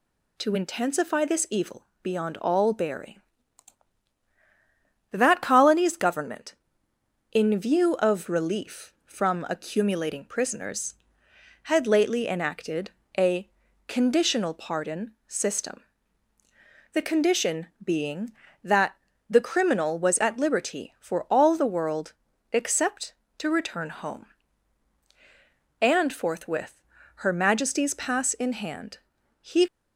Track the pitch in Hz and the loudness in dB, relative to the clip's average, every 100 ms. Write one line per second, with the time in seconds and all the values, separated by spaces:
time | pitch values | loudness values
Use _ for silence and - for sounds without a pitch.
0 | _ _ _ _ 226 196 185 - 247 277 | _ _ _ _ -4 -2 -4 -4 -2 -2
1 | 339 302 302 320 - 208 170 - _ _ | 0 0 0 0 0 -2 -4 -8 _ _
2 | 185 180 165 156 - 180 214 220 165 131 | -6 -4 -6 -4 0 2 2 0 -4 -6
3 | - - _ _ _ _ - _ _ _ | -12 -20 _ _ _ _ -20 _ _ _
4 | _ _ _ _ _ _ _ _ _ _ | _ _ _ _ _ _ _ _ _ _
5 | _ 196 262 359 - 254 285 311 349 - | _ 2 4 4 6 8 8 6 2 2
6 | 180 160 139 110 - _ _ _ _ _ | -2 0 -8 -12 -16 _ _ _ _ _
7 | _ _ _ 220 214 208 220 330 349 311 | _ _ _ 2 2 2 0 2 2 2
8 | 220 196 - 170 165 208 - - - _ | 0 0 -2 -2 -2 -4 -8 -18 -20 _
9 | _ - 190 175 - 175 - 208 202 180 | _ -2 -2 -2 -4 -8 -4 0 0 0
10 | 160 139 - - 254 - 95 - - - | -4 -8 -8 -4 -4 -4 -8 -8 -10 -14
11 | _ _ _ - - _ - 320 247 208 | _ _ _ -20 -20 _ 0 0 4 4
12 | - 240 233 180 156 - - 156 196 _ | 4 0 -2 -2 -4 -4 -8 -8 -8 _
13 | _ - 180 180 196 _ _ _ - 254 | _ 2 2 2 -6 _ _ _ -8 0
14 | 247 302 339 240 175 165 - 160 151 160 | 2 2 2 0 -2 -6 -6 -6 -4 -8
15 | 220 _ _ - 202 - - - _ _ | -10 _ _ -4 -2 -4 -8 -16 _ _
16 | _ _ _ _ _ _ _ - _ 311 | _ _ _ _ _ _ _ -20 _ -4
17 | 302 320 330 359 185 160 170 _ 190 160 | 0 2 2 2 0 -4 -10 _ -2 -2
18 | 147 151 233 _ - _ 175 202 190 _ | -2 -6 -10 _ -20 _ 0 2 2 _
19 | _ _ _ 233 233 349 370 214 156 165 | _ _ _ 2 4 0 2 2 0 2
20 | 180 175 220 233 302 220 - 147 - _ | 2 4 0 0 0 0 -4 -12 -14 _
21 | - - - 247 302 330 269 180 160 156 | -6 -6 2 4 6 4 0 0 -2 -4
22 | 156 _ _ _ _ 233 233 - 339 - | -6 _ _ _ _ -4 -2 0 0 -2
23 | - _ _ _ 311 320 320 175 160 - | -16 _ _ _ -2 -2 -2 -10 -10 -10
24 | 156 - - _ _ _ _ _ _ _ | -10 -12 -18 _ _ _ _ _ _ _
25 | _ _ - _ _ _ _ _ 226 349 | _ _ -20 _ _ _ _ _ 2 4
26 | 339 - 175 165 - 160 - _ _ _ | 0 -2 -4 -4 -4 -6 -6 _ _ _
27 | - - 196 175 190 220 269 - 285 - | -20 -4 -2 2 2 2 0 -2 -2 -4
28 | - 254 262 - 254 233 196 87 - - | -4 -2 -4 -4 -6 -4 -8 -10 -14 -20
29 | _ _ _ _ - 330 359 _ _ | _ _ _ _ -2 2 2 _ _